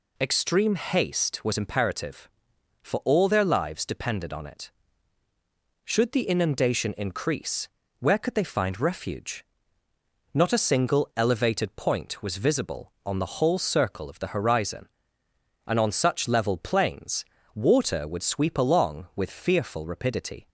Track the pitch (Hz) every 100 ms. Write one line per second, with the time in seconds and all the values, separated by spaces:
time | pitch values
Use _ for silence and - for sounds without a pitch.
0 | _ _ 135 - - 175 214 190 - 185
1 | 87 - - - 110 104 101 135 113 -
2 | 73 - - _ _ _ _ _ - 117
3 | - 156 190 214 196 113 76 80 - 107
4 | 120 107 82 76 73 - - _ _ _
5 | _ _ _ _ _ _ _ _ - -
6 | 233 269 - 175 165 135 127 123 107 101
7 | 101 - - 156 - - - _ _ _
8 | 131 208 - 226 180 - 95 92 151 180
9 | - 67 - - _ _ _ _ _ _
10 | _ _ _ 135 175 - - 131 127 143
11 | - - 117 113 117 110 104 - - 110
12 | - - 104 95 123 147 98 64 - _
13 | 101 95 92 - 156 185 - 156 120 -
14 | 71 - 92 104 107 120 101 - - _
15 | _ _ _ _ _ _ - 113 110 -
16 | 175 - - 117 104 92 - 190 143 71
17 | - - - _ _ - 123 254 - 82
18 | 76 87 - - 156 - 127 175 92 76
19 | 87 - 92 - - 180 123 - 80 87
20 | 127 104 - - _